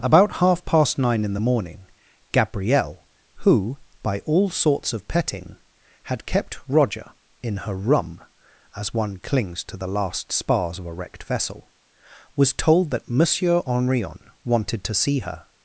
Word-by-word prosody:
About 160 +11 +6
half 180 -1 +3
past 155 -4 +3
nine 120 -5 +1
in 100 -1 -3
the - - -3
morning, 105 -6 -2 0.5
Gabrielle, 115 +9 +1 0.3
who, 115 +8 +3 0.2
by 100 -2 -3
all 185 +6 +2
sorts 150 -7 +1
of 105 -3 -7
petting, 100 - -3 0.5
had - - -5
kept - - -3
Roger - - +1 0.3
in 110 -4 -4
her 100 0 -6
room, 95 - 0 0.5
as 105 +2 -5
one 105 -4 -2
clings 95 -5 -2
to - - -11
the 95 0 -6
last 100 -2 -3
spars 85 0 0
of 90 - -10
a 85 - -8
wrecked 90 +1 -11
vessel, - - -4 0.6
was 140 -2 +5
told 165 +1 +3
that 120 - -4
Monsieur 175 +6 +3
Henrion 125 -1 -1 0.2
wanted 115 -3 -1
to 110 - -3
see 140 +6 +3
her. - - -10
120 Hz, 155 wpm, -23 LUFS, 100-140 Hz, 0.6 s, About